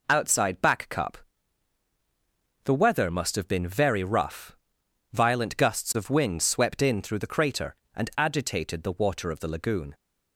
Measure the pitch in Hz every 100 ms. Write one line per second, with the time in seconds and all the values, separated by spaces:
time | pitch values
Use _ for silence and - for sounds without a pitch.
0 | - 151 - - 101 92 156 127 - -
1 | - - - _ _ _ _ _ _ _
2 | _ _ _ _ _ _ - 135 202 -
3 | 95 87 - - 90 92 87 95 147 104
4 | 92 107 73 - - _ _ _ _ _
5 | _ - 117 123 107 - 127 - - 113
6 | - 139 127 85 - - 117 - 139 104
7 | - 107 - - 151 - 69 - _ -
8 | 110 - 156 151 131 92 76 - 98 87
9 | 101 87 87 78 80 82 117 101 71 -
10 | _ _ _